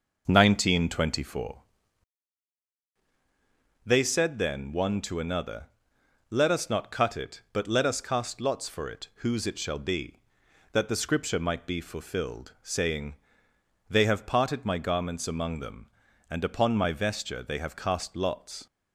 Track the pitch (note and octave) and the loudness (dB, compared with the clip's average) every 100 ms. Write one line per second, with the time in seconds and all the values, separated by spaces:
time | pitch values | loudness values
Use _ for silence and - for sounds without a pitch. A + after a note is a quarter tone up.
0 | _ _ - F#2+ G#2 G2+ F#2+ F2+ E2+ - | _ _ 6 8 8 6 4 4 2 2
1 | D#2+ D#2 C#2 C#2 A#1+ - _ _ _ _ | 0 -2 -6 -8 -8 -12 _ _ _ _
2 | _ _ _ _ _ _ _ _ _ _ | _ _ _ _ _ _ _ _ _ _
3 | _ _ _ _ _ _ _ _ G2+ B2 | _ _ _ _ _ _ _ _ 4 4
4 | B2+ - E3 B2+ E2 C#2 C#2 D#2+ F#2+ G2+ | 6 2 0 2 0 0 -4 0 2 0
5 | - E2 E2 F2+ E2 A1 - _ _ _ | -2 -4 -2 -4 -4 -12 -14 _ _ _
6 | _ _ _ A2+ D#3 E3+ - G#2+ - - | _ _ _ 0 2 2 0 -2 -2 0
7 | A#2 - C2 - _ G#2 G2+ A#2+ C#3 B2 | 0 0 -10 -12 _ -4 2 2 2 -2
8 | - B2+ A2+ - C3 B2 - - C#2 A1 | -2 -4 -4 -4 -2 -2 -8 -8 -8 -10
9 | - _ A#2 A#2+ G#2 - - D2 C#2+ F2 | -16 _ -2 -2 -2 -4 -6 -4 -2 -4
10 | A#1+ _ _ _ _ _ _ A2 G#2+ A2 | -4 _ _ _ _ _ _ 0 0 -2
11 | - D3+ - F2+ E2+ E2+ - F2 - D#2+ | 0 -2 0 -2 0 -2 -4 -6 -6 -12
12 | - F#2+ C#2 A#1 C2 _ - - E2+ D#2 | -6 -4 -4 -8 -16 _ -6 -2 0 -2
13 | D2 C#2+ _ _ _ _ _ _ _ G#2 | -6 -12 _ _ _ _ _ _ _ 4
14 | G#2+ G#2 - B2 C3+ C3+ G#2+ F2 E2 F2 | 4 2 0 0 0 -2 -2 -2 0 -2
15 | F2 F2 - E2 E2 D#2+ A#1+ G#1+ A1+ _ | -2 -6 -6 -4 -4 -4 -8 -12 -20 _
16 | _ _ _ - F2+ - A#2 A2 F2+ D2 | _ _ _ -4 -4 2 2 4 2 2
17 | G#2 G#2 - B1 B1+ D2 D#2+ - G2+ F2+ | -2 -2 -8 -10 -6 -6 -6 -6 -2 -2
18 | - E2+ F#2 - - - - _ _ | -4 -2 -2 -2 -10 -16 -16 _ _